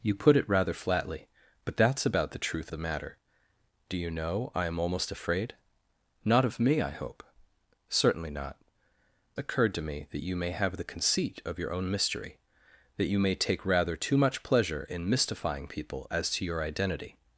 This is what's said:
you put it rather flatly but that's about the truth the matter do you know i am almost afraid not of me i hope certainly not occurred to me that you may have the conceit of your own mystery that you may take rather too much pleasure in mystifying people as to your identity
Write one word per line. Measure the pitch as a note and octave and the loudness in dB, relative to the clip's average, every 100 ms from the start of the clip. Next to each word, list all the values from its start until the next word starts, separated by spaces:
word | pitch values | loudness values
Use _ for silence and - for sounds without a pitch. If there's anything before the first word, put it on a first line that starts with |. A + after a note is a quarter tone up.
you | G#2+ | 0
put | G2+ D3+ C#3+ | 4 6 6
it | - | 4
rather | G2 F2 | 2 2
flatly | E2+ - F2+ - D#2+ - _ _ _ | -2 0 0 0 -10 -12 _ _ _
but | - - | -6 4
that's | A#2 C#3 - | 4 4 0
about | F2+ D2 | 2 0
the | - | -4
truth | - D#2+ D#2 | -4 -4 -6
the | D#2+ | -6
matter | D#2+ D2+ D2 - _ _ _ _ _ _ _ | -4 -4 -6 -14 _ _ _ _ _ _ _
do | F2+ | -4
you | E2+ | -2
know | D#2+ D#2+ G2 B2+ | -2 -2 -2 -2
i | - E2+ | -2 -2
am | E2+ | 0
almost | F2 F2+ - | 0 0 -4
afraid | F#2+ - F2 A#2 - _ _ _ _ _ _ | -6 -2 -2 -2 -10 _ _ _ _ _ _
not | G#2 A#2+ | 2 4
of | B2+ - | 4 2
me | A#2+ D#3 | 2 2
i | D2 | -2
hope | D2 C2 - - _ - _ _ _ _ | -4 -10 -10 -20 _ -20 _ _ _ _
certainly | - B2+ - E2 | 2 2 2 -4
not | C#2+ C#2 - _ _ _ _ _ _ _ - | -4 -6 -10 _ _ _ _ _ _ _ -8
occurred | - - A2+ F2+ | -4 2 2 2
to | |
me | D2+ D2 - | -4 -6 -6
that | - F#2 | -6 -2
you | F2+ | -2
may | F2 | -2
have | E2+ G2 F2+ | 0 -2 -2
the | |
conceit | - - - - C#3+ - - | -8 -2 0 0 -2 -4 -8
of | E2 | -4
your | E2+ | -4
own | F2+ F#2 | -2 -2
mystery | G2 - - - - _ _ _ - _ - | 0 0 -2 -8 -14 _ _ _ -20 _ -2
that | E2+ | 0
you | G2+ | 4
may | G2 | 2
take | F#2 - F#2 | 2 0 0
rather | F#2+ F2+ F2 D#2+ | 2 2 2 -2
too | - C#3 | 2 4
much | C3+ - | 4 0
pleasure | - B2+ F#2 D2+ - | 2 2 2 -4 -6
in | E2+ F2+ | -4 0
mystifying | B2+ - - E2 C#2+ C#2+ | 0 0 -2 -2 -4 -6
people | - D2 C2+ - | -8 -6 -8 -4
as | E2 - | -2 -2
to | - | -2
your | F2+ E2 | -2 -2
identity | D#2+ D#2 G2 D#2+ - - _ | -2 -2 -2 -2 -8 -16 _